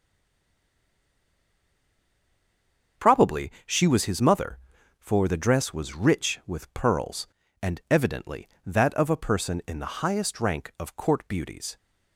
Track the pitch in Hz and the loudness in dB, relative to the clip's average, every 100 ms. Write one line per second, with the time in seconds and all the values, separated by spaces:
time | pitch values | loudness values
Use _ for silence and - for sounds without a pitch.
0 | _ _ _ _ _ _ _ _ _ _ | _ _ _ _ _ _ _ _ _ _
1 | _ _ _ _ _ _ _ _ _ _ | _ _ _ _ _ _ _ _ _ _
2 | _ _ _ _ _ _ _ _ _ _ | _ _ _ _ _ _ _ _ _ _
3 | 214 262 90 76 71 - - - 175 117 | 4 6 4 4 -8 -12 -6 2 4 4
4 | - 87 127 196 - - - _ _ _ | 2 2 2 2 -2 -10 -20 _ _ _
5 | - 101 95 87 98 131 - 78 71 76 | 0 2 2 2 2 0 0 -8 -8 0
6 | 123 - - - - 80 - - 123 80 | 2 2 -2 -8 -8 -10 -10 -2 0 0
7 | - - - _ _ _ 95 85 _ 156 | -2 -10 -14 _ _ _ -6 -6 _ 0
8 | 113 - - 64 - _ - 90 131 - | 2 -4 -10 -14 -14 _ -4 2 2 2
9 | 156 160 - 101 - 87 - 80 71 - | -2 -2 -2 -2 -2 -6 -6 -10 -8 -6
10 | 170 202 202 - 110 78 - - 85 - | -4 -2 -4 -2 -2 -2 -8 -12 -12 -4
11 | - 151 - 95 71 - - - _ _ | -2 -2 -2 -6 -6 -10 -14 -14 _ _
12 | _ | _